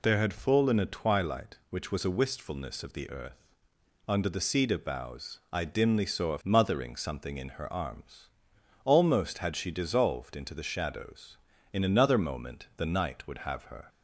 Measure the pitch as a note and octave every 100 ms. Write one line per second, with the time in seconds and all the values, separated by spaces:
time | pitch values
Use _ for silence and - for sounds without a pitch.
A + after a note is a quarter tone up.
0 | A2 G#2 G#2+ - - C#3 C#3 A2 F#2 -
1 | A2+ G2+ E2 C2+ - - _ F#2 - F#2+
2 | F#2+ F#2 B2+ - - C#2 C2+ - C#2+ -
3 | - C2+ A#1+ - _ _ _ _ _ _
4 | - G2+ F#2+ F2+ - C3+ B2+ F2 C#2+ C2
5 | B1 B1 - - _ F2 E2 G#2+ A2+ A2
6 | F#2+ - E2+ D2 F#2+ A2+ A2 D#2 A#1+ A#1
7 | - D2 D2 C#2 C2 - D2+ F2+ D2 A1+
8 | - - - _ _ _ _ _ C3+ D3+
9 | F3 A#2+ D#2 - F2 D#2+ F2+ E2 E2 A#2+
10 | A2 B1 - C#2+ C#2 D2+ - - D#2 A1+
11 | - - - - _ _ _ G2 F#2+ G#2
12 | C#3 B2 D#2 B1+ B1 B1+ - - D#2+ F#2
13 | D#2+ B1+ - C2+ C#2+ C2 - A1+ - _